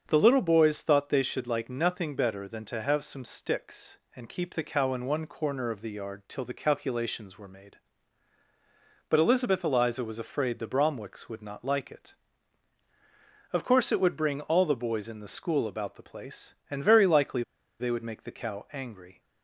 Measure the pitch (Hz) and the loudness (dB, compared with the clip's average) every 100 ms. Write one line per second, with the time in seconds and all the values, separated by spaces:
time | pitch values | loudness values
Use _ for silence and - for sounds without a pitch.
0 | - 151 202 269 165 165 156 151 - 143 | 2 6 6 4 4 6 6 4 4 2
1 | 143 139 131 135 117 117 117 127 175 175 | 4 0 2 -4 -2 -4 -2 -2 -2 0
2 | 160 135 120 101 98 110 107 113 113 147 | -6 0 0 0 -6 -8 -6 -6 0 -2
3 | - 139 123 - - 127 - - - - | -2 -10 -8 -8 -4 -4 -4 -14 -14 -16
4 | _ - 117 - 175 - 151 147 135 127 | _ -16 -10 -6 -6 -6 -2 0 0 0
5 | 127 151 156 - 151 139 120 104 110 104 | -2 -4 -4 -4 -4 -2 -4 -4 -6 -6
6 | 98 101 _ - 120 117 151 143 139 120 | -6 -8 _ -8 -8 -2 0 0 0 -2
7 | 117 - 101 95 101 98 101 - _ _ | -4 -6 -10 -14 -16 -16 -20 -20 _ _
8 | _ _ _ _ _ _ _ _ _ _ | _ _ _ _ _ _ _ _ _ _
9 | _ 151 170 254 208 185 160 127 123 120 | _ 4 6 4 2 0 2 2 2 0
10 | 113 110 113 - 127 113 110 131 151 135 | -4 -6 -6 -2 -2 -2 -2 2 0 0
11 | 101 - - 110 107 104 131 139 - - | -10 -12 -12 -10 -10 -8 -4 -4 -4 -18
12 | - - _ _ _ _ _ _ _ _ | -20 -20 _ _ _ _ _ _ _ _
13 | _ _ _ _ _ 170 - 254 - 202 | _ _ _ _ _ -4 4 4 4 2
14 | 180 143 151 139 - 170 170 123 117 110 | 2 2 -2 -2 2 2 4 0 0 -2
15 | 104 110 104 - - 156 110 98 101 - | -4 -10 -10 -8 -2 0 0 -2 -6 -8
16 | - 104 123 - - - _ 139 151 220 | -16 -14 -12 -12 -14 -16 _ -2 4 6
17 | 190 151 139 123 117 _ _ _ 123 120 | 8 4 4 -2 -4 _ _ _ -2 -2
18 | 113 110 - - 117 101 - 139 127 98 | -4 -8 -12 -8 -6 -6 -8 -10 -10 -12
19 | 90 - _ _ | -18 -20 _ _